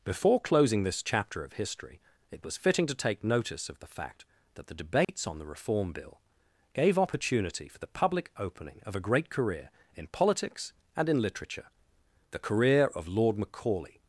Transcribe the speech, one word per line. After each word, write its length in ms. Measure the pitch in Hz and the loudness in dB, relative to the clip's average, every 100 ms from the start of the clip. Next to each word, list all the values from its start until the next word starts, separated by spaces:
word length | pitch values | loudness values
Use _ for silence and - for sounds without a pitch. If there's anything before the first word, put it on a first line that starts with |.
Before 380 | - - 196 247 | -4 2 4 4
closing 440 | - 156 139 107 | 4 4 6 4
this 180 | 95 - | 0 -2
chapter 420 | - 110 101 85 | 0 0 0 -8
of 100 | 69 | -8
history 460 | - 101 - 62 - _ _ _ | -6 -6 -8 -14 -20 _ _ _
it 100 | - | -14
was 140 | - - | -10 0
fitting 300 | 185 185 156 | 2 2 0
to 80 | |
take 280 | 135 120 104 | 0 -2 0
notice 460 | 107 120 113 - - | 2 0 0 -8 -10
of 120 | - | -14
the 60 | - | -16
fact 380 | - 65 - - _ _ | -10 -10 -12 -20 _ _
that 140 | - - | -18 -14
the 60 | |
debates 520 | 82 78 139 185 - - | -12 -2 2 2 0 -6
on 120 | 78 | -6
the 60 | |
Reform 480 | 76 73 - 107 92 | -10 -10 -2 0 0
Bill 280 | 78 - - _ _ _ _ _ | -6 -14 -20 _ _ _ _ _
gave 240 | - 170 185 | 2 4 4
opportunity 720 | 185 - - 120 92 - 73 | 0 -2 0 0 0 -6 -12
for 100 | - | -14
the 80 | - | -14
public 440 | - 180 180 - - | -2 0 0 -6 -8
opening 420 | 98 - 76 - - | -8 -8 -16 -14 -8
of 100 | 98 | -6
a 40 | |
great 280 | 95 127 160 | 0 0 0
career 420 | - 117 80 69 _ _ | -2 -2 -4 -10 _ _
in 120 | - 78 | -16 -14
politics 680 | - 196 196 - - - _ _ - | 0 2 2 -4 -10 -14 _ _ -4
and 140 | 160 | 2
in 100 | 147 | 2
literature 460 | 101 - - - - _ _ _ _ _ _ | 0 -4 -12 -14 -16 _ _ _ _ _ _
the 80 | - | -10
career 520 | - 107 123 139 143 | 0 4 6 6 4
of 140 | 87 82 | 0 -2
Lord 300 | 101 113 104 | 2 2 2
Macaulay. 600 | 101 - 117 95 71 _ | -6 -4 -2 -2 -4 _